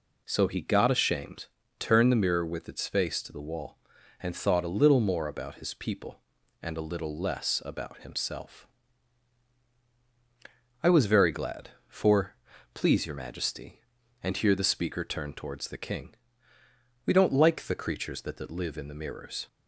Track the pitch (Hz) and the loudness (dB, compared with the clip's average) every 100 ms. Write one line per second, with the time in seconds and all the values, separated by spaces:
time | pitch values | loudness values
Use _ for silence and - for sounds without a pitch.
0 | _ _ - - 95 - - 101 120 127 | _ _ -6 0 2 0 2 2 4 2
1 | - 76 62 - - _ _ _ - 113 | 0 -2 -6 -14 -20 _ _ _ 2 6
2 | 123 123 95 87 82 82 - 82 - 101 | 6 4 4 2 0 -4 -6 -10 -2 0
3 | 87 - - 73 73 82 73 _ _ _ | 0 -2 -8 -10 -6 -6 -8 _ _ _
4 | - _ 90 87 104 90 85 98 147 135 | -20 _ -6 -2 0 2 0 4 6 6
5 | 104 87 76 69 69 - - - - 101 | 4 0 -2 -4 -8 -8 -12 -8 -6 -6
6 | 69 - _ _ _ _ 82 80 80 82 | -8 -14 _ _ _ _ -8 -6 -6 -4
7 | 80 76 90 73 - - 71 - - - | -4 -4 -4 -2 -4 -4 -4 -8 -10 -12
8 | - - - 71 - - - _ _ _ | -10 -6 -6 -6 -10 -18 -20 _ _ _
9 | _ _ _ _ _ _ _ _ _ _ | _ _ _ _ _ _ _ _ _ _
10 | _ _ _ _ - _ _ _ 170 175 | _ _ _ _ -20 _ _ _ 4 6
11 | 104 104 87 - 69 - - - _ - | 6 6 6 2 -6 -6 -14 -20 _ 0
12 | 107 104 92 _ _ - _ - 180 104 | 4 4 2 _ _ -20 _ -2 2 2
13 | 82 69 62 - - - 64 - _ _ | 2 -8 -8 -6 -6 -6 -16 -18 _ _
14 | _ _ 92 95 104 95 95 - 85 - | _ _ -6 2 2 4 2 0 -4 -4
15 | 85 - 73 - 73 71 - 78 - 87 | -6 -4 -6 -6 -8 -8 -8 -10 -6 -6
16 | 71 _ _ _ _ _ _ _ _ _ | -8 _ _ _ _ _ _ _ _ _
17 | - 180 190 135 160 160 - - - 78 | 2 4 4 6 4 4 -6 -4 -2 -4
18 | - 67 76 - 80 80 85 76 71 73 | -6 -6 -8 -8 -8 -4 -4 -4 -8 -6
19 | 76 58 - - - _ | -6 -8 -10 -12 -12 _